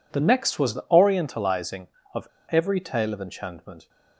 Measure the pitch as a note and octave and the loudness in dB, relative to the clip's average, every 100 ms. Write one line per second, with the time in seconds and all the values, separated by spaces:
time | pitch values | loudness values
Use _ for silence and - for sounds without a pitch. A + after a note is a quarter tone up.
0 | _ - D#3 C4 - - C3 A2 - E3 | _ 0 2 2 0 0 -2 -2 4 6
1 | G3+ F#3+ D3 - G2 F#2 F2 F#2+ F2+ _ | 6 2 -2 -2 -2 -2 -4 -10 -14 _
2 | _ A2+ - _ _ D#3+ F3 F#3+ F#3 A#2+ | _ -10 -10 _ _ 0 0 -4 -2 -2
3 | A2 G2+ G2 - F#2 F2 - F2 - _ | -2 -4 -8 -8 -10 -10 -16 -18 -20 _
4 | _ | _